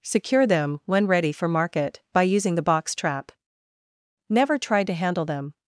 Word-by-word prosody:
Secure 260 +5 +2
them 145 -6 0
when 195 +2 +2
ready 175 -5 +2
for 170 +3 -4
market, 160 -3 -2
by 185 - +4
using 195 0 +1
the 170 - 0
box 160 0 0
trap. 140 -5 -4 1.0
Never 270 +7 +3
try 210 -6 +1
to 195 - -4
handle 180 -1 -2
them. 145 -2 -7
175 Hz, 165 wpm, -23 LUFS, 160-200 Hz, 1.0 s, by